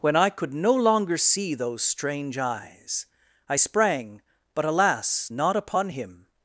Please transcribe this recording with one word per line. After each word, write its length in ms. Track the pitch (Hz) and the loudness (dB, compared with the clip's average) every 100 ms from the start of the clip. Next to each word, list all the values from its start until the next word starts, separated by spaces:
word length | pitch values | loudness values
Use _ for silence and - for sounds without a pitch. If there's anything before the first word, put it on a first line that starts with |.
When 140 | 151 | 4
I 160 | 156 196 | 4 2
could 220 | - 151 | 0 -6
no 200 | 143 196 | 0 2
longer 440 | 262 226 220 185 165 | 4 4 2 0 2
see 360 | - 196 196 | 2 2 -2
those 300 | 131 120 117 | -2 -4 -2
strange 540 | - - 143 143 143 127 | -4 -2 -4 -4 -6 -4
eyes, 680 | 127 110 95 - - - - _ _ _ _ | -4 -4 -10 -20 -10 -8 -10 _ _ _ _
I 100 | 143 | 0
sprang, 640 | - 208 214 143 110 104 _ _ _ | 2 4 2 0 -6 -18 _ _ _
but 100 | - | -2
alas, 640 | 151 165 196 120 - - - | 0 4 4 2 -4 -6 -6
not 300 | 117 160 208 | -2 0 0
upon 320 | - 185 196 | -2 -4 -2
him! 380 | 135 101 87 92 _ | -6 -10 -14 _ _